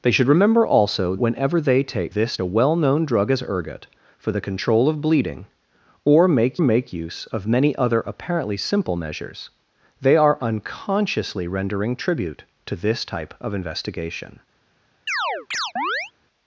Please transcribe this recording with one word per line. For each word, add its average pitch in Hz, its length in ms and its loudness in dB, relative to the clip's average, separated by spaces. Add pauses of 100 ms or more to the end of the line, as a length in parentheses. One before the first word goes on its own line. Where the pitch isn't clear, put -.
They 123 100 2
should 120 160 2
remember 208 380 4
also 98 540 2
whenever 135 420 0
they 139 220 2
take 95 320 -4
this 113 300 -2
a 95 60 0
well 117 300 2
known 156 300 2
drug 113 240 0
as 131 180 0
ergot 85 400 -6 (300)
for - 140 -4
the 98 100 -2
control 113 480 2
of 156 120 -2
bleeding, 127 460 0 (580)
or 160 240 8
make 131 320 2
make 123 320 2
use 82 340 -8
of 104 200 -6
many 127 300 2
other 117 240 0
apparently 107 560 -4
simple - 380 -2
measures, - 560 -8 (500)
they 135 160 4
are 151 240 4
unconsciously 113 1040 -2
rendering 98 500 -2
tribute 104 480 -4 (220)
to 98 100 -6
this 104 280 -2
type 82 360 -10
of 104 140 -6
investigation. 85 840 -8 (2000)